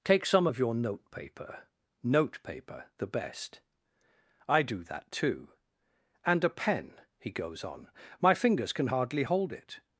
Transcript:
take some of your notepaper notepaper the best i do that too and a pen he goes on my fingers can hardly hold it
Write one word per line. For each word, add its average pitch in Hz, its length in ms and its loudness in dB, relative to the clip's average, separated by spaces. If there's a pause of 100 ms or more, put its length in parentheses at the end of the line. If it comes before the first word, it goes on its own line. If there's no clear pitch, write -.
take 196 220 6
some 180 220 6
of 131 120 2
your 117 160 2
notepaper - 880 -6 (380)
notepaper 123 840 -2 (120)
the 98 100 -4
best - 520 -8 (880)
i 151 140 4
do 107 240 -4
that - 260 -12
too 95 380 -2 (720)
and 175 180 4
a 175 80 2
pen - 520 -4 (180)
he 110 100 -8
goes 82 320 -8
on 67 300 -12 (300)
my 180 120 6
fingers 190 380 2
can 135 160 0
hardly 127 380 0
hold 180 320 -2
it - 260 -16 (200)